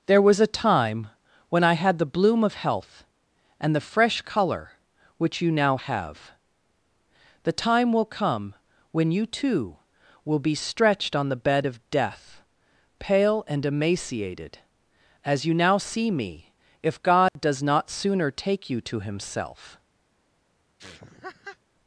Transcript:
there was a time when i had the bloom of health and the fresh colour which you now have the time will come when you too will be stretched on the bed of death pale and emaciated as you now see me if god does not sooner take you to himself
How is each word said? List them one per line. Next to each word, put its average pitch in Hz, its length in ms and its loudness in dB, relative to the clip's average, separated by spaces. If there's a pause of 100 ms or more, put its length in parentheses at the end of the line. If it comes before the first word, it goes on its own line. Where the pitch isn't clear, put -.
there 202 140 8
was 202 180 6
a 220 80 6
time 117 600 0 (420)
when 170 140 2
i 170 100 6
had 170 260 2
the 165 80 0
bloom 214 360 2
of 202 120 0
health - 500 -6 (540)
and 156 160 0
the 147 120 -2
fresh 220 360 0
colour 135 480 -2 (460)
which 165 240 -2
you 170 100 2
now 143 260 2
have 98 580 -6 (1080)
the 165 100 -2
time 233 400 0
will 226 120 2
come 113 500 -4 (380)
when 160 180 0
you 202 160 -2
too 143 520 -4 (460)
will 151 140 -2
be 147 160 -2
stretched - 640 0
on 143 140 -2
the 127 120 -4
bed 143 240 0
of 123 240 -6
death - 540 -4 (560)
pale 208 480 2
and 143 180 -4
emaciated 131 920 -4 (680)
as 143 220 -2
you 165 80 0
now 180 240 4
see 226 320 -4
me 95 420 -6 (300)
if - 200 -4
god 185 380 2
does 143 220 -2
not 147 260 0
sooner 190 420 -2
take - 380 -6
you 120 140 -4
to 113 180 -6
himself 98 760 -10 (2000)